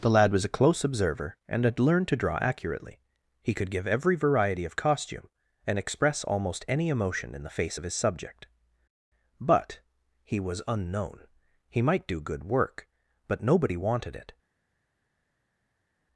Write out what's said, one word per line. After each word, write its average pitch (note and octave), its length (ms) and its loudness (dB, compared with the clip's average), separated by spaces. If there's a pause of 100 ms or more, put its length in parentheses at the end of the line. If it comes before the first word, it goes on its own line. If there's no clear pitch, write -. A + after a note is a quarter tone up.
The A#2+ 80 2
lad G#2+ 220 8
was G2 120 4
a G2+ 60 -4
close D#3 340 4
observer, F2+ 540 -2 (100)
and A2+ 160 -2
had A#2+ 160 2
learned E3+ 280 4
to - 80 2
draw F2 260 0
accurately. - 580 -4 (440)
He A#2 100 0
could G2 160 -2
give F#2+ 160 -4
every C#3 300 2
variety G#2 500 2
of D#2+ 100 -10
costume, - 520 -2 (400)
and G#2 100 0
express - 460 -2
almost G2 440 -2
any E3 220 0
emotion F#2+ 460 -2
in C#2 80 -10
the - 120 -12
face - 220 -2
of D#2 80 -8
his F2 120 -6
subject. - 520 -4 (960)
But - 400 0 (420)
he G#2+ 160 -4
was F#2 300 -4
unknown. F#2 540 -4 (460)
He A#2 140 0
might E3 240 0
do E2 140 -4
good D2+ 240 -8
work, A#2 420 -2 (400)
but G2 160 -4
nobody B2+ 340 2
wanted G#2 380 -4
it. - 180 -18 (1800)